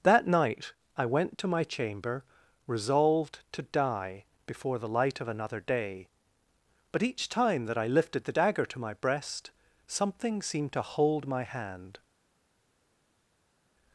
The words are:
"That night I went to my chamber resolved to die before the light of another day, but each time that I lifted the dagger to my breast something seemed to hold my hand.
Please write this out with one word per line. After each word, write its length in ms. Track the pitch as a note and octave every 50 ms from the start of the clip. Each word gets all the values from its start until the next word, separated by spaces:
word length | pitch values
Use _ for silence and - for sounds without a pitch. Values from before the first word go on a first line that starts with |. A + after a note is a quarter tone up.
| -
"That 220 | F#3 G#3 - -
night 480 | F3+ F3 E3+ D3+ A2+ A2 - - - - _ _ _ _
I 80 | - C3
went 320 | A#2 B2+ D3 F#3 - -
to 100 | - -
my 160 | F#3+ F3 E3 D#3+
chamber 640 | - - - B2 G#2+ G#2 G2+ F2 A#2+ A#2+ C3+ - _ _ _ _ _ _ _ _
resolved 760 | - A#2+ A2 G2+ A#2+ C#3 C#3+ D3+ D#3 D#3 D#3+ D#3 - - - _ _
to 100 | - -
die 640 | C#3 _ - D3+ C#3 C3 A2+ G2+ F#2+ F#2+ F#2+ G2 - _ _ _ _
before 320 | - B2 - - C3+ B2+ A#2
the 100 | A#2 A2
light 320 | A2+ A#2+ C3 C#3 - -
of 60 | C3
another 320 | A2+ A2+ G#2+ A2 G#2+ A#2+ G#2+
day, 500 | - - C3 B2 G#2+ G2 F#2+ F#2 F#2 _ _ _ _ _ _ _ _ _ _ _ _ _ _ _ _ _
but 120 | - E3 G3+
each 260 | B3+ - - - -
time 360 | - A3 B3+ A#3 F#3 C3 A#2
that 120 | A2 A2+
I 80 | A#2 A2
lifted 400 | A#2 B2+ D#3+ D#3 - - C3+ -
the 80 | -
dagger 340 | A2+ D#3 E3+ G#3 G3+ - B2+
to 140 | - - C3
my 160 | A#2 G#2+ G#2
breast 560 | _ - C3 C3+ C#3+ - - - - _ - _ _ _ _ _ _ _
something 560 | - - - G3+ G3+ F#3+ _ - A#3 A3 G3+
seemed 320 | - - - D3+ D3 C3+ -
to 80 | C3+
hold 440 | G#2+ - - - D3+ D3+ D#3 D3+ C3+
my 180 | C#3 C3 B2+ B2
hand. 540 | - - B2+ A2 G2 F#2 F#2 F#2 F#2 G2+ - _ _ _ _ _ _ _ _ _ _ _ _ _ _ _ _ _ _ _ _ _ _ _ _ _ _ _ _ _ _ _ _ _ _ _ _ _ _